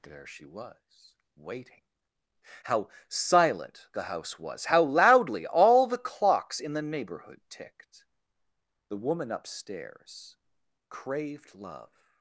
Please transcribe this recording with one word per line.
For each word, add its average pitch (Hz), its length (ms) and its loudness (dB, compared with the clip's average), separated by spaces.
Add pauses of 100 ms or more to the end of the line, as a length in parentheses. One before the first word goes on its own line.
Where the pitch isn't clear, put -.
There 73 220 -18
she - 200 -18
was - 680 -20 (200)
waiting. 101 460 -14 (840)
How 113 240 0 (220)
silent 143 840 2
the 92 100 -8
house 90 360 -10
was 73 260 -10
how 170 160 6
loudly 160 640 4
all 240 420 6
the 233 100 -4
clocks - 640 0
in 147 160 -8
the 151 80 -6
neighborhood 123 580 -10 (100)
ticked. - 560 -20 (840)
The 104 60 -6
woman 131 360 -4
upstairs - 1040 -14 (520)
craved 143 680 -10
love. 82 360 -16 (300)